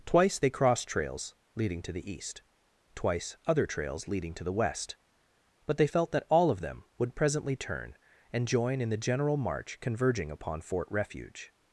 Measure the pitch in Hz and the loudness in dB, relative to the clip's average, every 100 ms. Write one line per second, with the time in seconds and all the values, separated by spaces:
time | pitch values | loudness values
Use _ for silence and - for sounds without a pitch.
0 | - 170 190 - 139 - 131 120 - 98 | 6 6 6 4 0 4 4 4 0 -4
1 | 71 65 - _ _ - 110 85 - 87 | -2 -6 -10 _ _ -4 -2 -2 -6 -8
2 | 101 85 - - _ _ _ _ _ - | -8 -10 -10 -14 _ _ _ _ _ -2
3 | 101 87 - - - 156 107 - 73 69 | 0 0 -4 -4 2 2 2 -2 -4 -6
4 | - 98 82 82 87 98 98 - - - | -4 -4 -4 -6 -2 0 0 -2 -10 -14
5 | _ _ _ _ _ _ - 147 147 175 | _ _ _ _ _ _ -4 2 2 2
6 | 170 147 - 160 170 95 76 62 - _ | 0 -2 4 4 6 2 -4 -10 -18 _
7 | 123 - 151 147 139 131 - 71 58 - | -2 2 0 0 -4 -6 -4 -6 -8 -16
8 | _ _ _ 120 120 123 120 135 113 110 | _ _ _ -2 2 2 2 0 0 0
9 | 120 127 147 147 110 67 - - - 110 | 0 2 2 2 0 -2 -6 -6 -4 2
10 | 127 117 76 76 - 80 - 92 - 104 | 2 2 -4 -6 -6 -6 -4 -4 0 -2
11 | 101 71 57 - - _ _ | -2 -8 -14 -16 -18 _ _